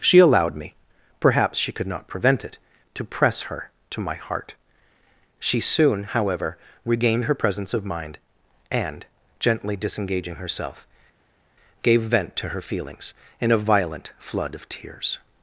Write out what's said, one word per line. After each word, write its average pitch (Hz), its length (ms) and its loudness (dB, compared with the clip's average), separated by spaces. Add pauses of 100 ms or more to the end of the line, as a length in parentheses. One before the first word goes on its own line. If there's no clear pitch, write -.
She - 140 6
allowed 101 380 6
me 76 180 -12 (460)
perhaps 120 400 4
she - 120 -2
could 95 160 -6
not 92 200 -8
prevent 120 360 2
it - 140 -12 (380)
to 117 100 -8
press - 380 0
her - 260 -10 (220)
to 107 100 -6
my 80 140 -4
heart. - 400 -8 (840)
She - 200 0
soon, 107 460 2
however, 92 540 -2 (280)
regained 117 400 2
her 135 100 0
presence 101 380 -2
of 104 120 -2
mind, 82 340 -6 (520)
and, 78 340 -4 (340)
gently 107 380 0
disengaging 92 580 -4
herself, 87 520 -8 (960)
gave 117 200 4
vent 107 340 0
to - 140 -6
her 92 100 -6
feelings 76 540 -8 (260)
in 117 100 2
a 117 80 6
violent 101 600 2
flood 76 360 -4
of - 140 -14
tears. - 520 -8 (220)